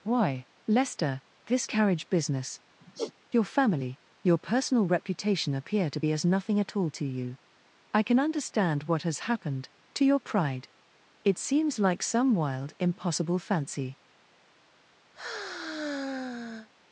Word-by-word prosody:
Why, 205 - +1 0.2
Lester, 170 - +2 0.2
this 250 +2 +1
carriage 200 -7 +2
business, 145 -7 -1 0.7
your 235 -3 +5
family, 160 - +1 0.2
your 175 -2 +6
personal 245 - +2
reputation 180 -2 0
appear 175 +7 0
to 150 +1 -5
be 155 +1 +1
as 155 +3 0
nothing 195 +3 +3
at 205 - -2
all 180 -6 +1
to 145 - -5
you. 130 -1 -5 0.6
I 215 - +6
can 240 +4 +4
understand 230 - +1
what 165 0 0
has 165 +4 -2
happened 150 - -2 0.2
to 280 - +3
your 280 0 +6
pride. 145 - -1 0.6
It 195 -3 +4
seems 295 -2 +1
like 190 -3 +3
some 245 +1 +3
wild, 140 -5 -1
impossible 175 -1 0
fancy." 140 -8 -3
180 Hz, 125 wpm, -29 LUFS, 145-220 Hz, 0.7 s, your